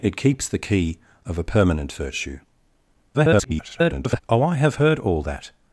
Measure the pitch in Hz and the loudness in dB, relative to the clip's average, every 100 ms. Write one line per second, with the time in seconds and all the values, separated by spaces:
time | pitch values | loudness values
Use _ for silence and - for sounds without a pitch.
0 | 107 - 135 139 - 101 - 101 82 82 | -2 0 0 0 -4 -6 0 0 0 -4
1 | _ _ - 85 85 107 92 78 71 - | _ _ -8 -6 0 4 4 2 -4 -8
2 | 69 - 69 67 _ _ _ _ _ _ | -8 -8 -10 -12 _ _ _ _ _ _
3 | _ 143 156 107 - 78 - - 170 69 | _ 0 4 4 2 -6 -6 -2 0 0
4 | 113 - - 117 151 160 147 135 151 156 | -4 -4 0 2 2 2 0 4 2 2
5 | 101 80 71 71 - _ _ | 0 0 -2 -6 -12 _ _